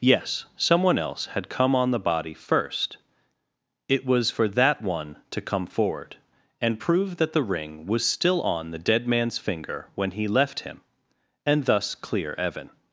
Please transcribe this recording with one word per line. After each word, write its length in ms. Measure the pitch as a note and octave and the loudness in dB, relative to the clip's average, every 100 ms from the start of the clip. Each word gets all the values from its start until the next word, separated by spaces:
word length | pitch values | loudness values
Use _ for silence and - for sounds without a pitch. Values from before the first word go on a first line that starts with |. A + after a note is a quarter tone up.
Yes, 420 | B2 G#2+ - - - - | 6 4 2 -10 -12 -6
someone 400 | - E3+ F#3 B2+ | 2 4 4 2
else 300 | D2+ - - | 0 -6 -4
had 200 | G2 - | -6 -6
come 280 | - C3 | 2 4
on 160 | C3 B2+ | 4 2
the 80 | A#2+ | 2
body 340 | F2+ E2 D#2+ | 2 0 -2
first. 640 | D#2 - D#3 C#2+ - - - _ _ _ _ _ _ _ _ - | -10 0 0 0 -6 -6 -8 _ _ _ _ _ _ _ _ -2
It 160 | C3+ | 0
was 280 | B2+ B2 A#2 | 2 2 2
for 160 | - G#2+ | 0 0
that 340 | G2+ C3+ - | 4 2 2
one 360 | G2+ E2 D2+ D2+ _ | -2 -4 -4 -12 _
to 120 | - | -8
come 260 | - G2 F2+ | -2 -4 -2
forward, 500 | - G#2 D2+ C#2+ - _ _ _ _ | 0 0 -2 -10 -20 _ _ _ _
and 220 | A#2 A2 | -2 0
prove 380 | - E3+ G3 F3 | 0 0 0 -2
that 160 | - | 0
the 100 | D#3+ | 0
ring 420 | A2 F2 D2+ D#2 | 0 -2 -4 -10
was 200 | D#2+ A2+ | -2 0
still 360 | - - E3+ F#3 | 0 0 0 2
on 300 | G2+ E2+ E2 | 0 -2 -4
the 80 | E2 | -2
dead 300 | F2 A2+ B2 | 2 2 2
man's 280 | A#2+ A#2+ - | 0 0 -2
finger 520 | - E2 D2+ D2 - | -6 -6 -6 -10 -8
when 160 | - F#2+ | -4 -4
he 180 | F#2 G#2+ | -2 0
left 320 | A2+ C#3 - | 2 0 -2
him, 180 | - - _ _ _ _ _ _ | -12 -14 _ _ _ _ _ _
and 200 | - D3+ | 0 2
thus 300 | B2 G#2 - | 4 2 0
clear 380 | - - G#2+ D2+ | -10 -4 -2 -2
Evan. 340 | D2+ F2 D#2 C#2 _ _ | -4 -4 -4 -14 _ _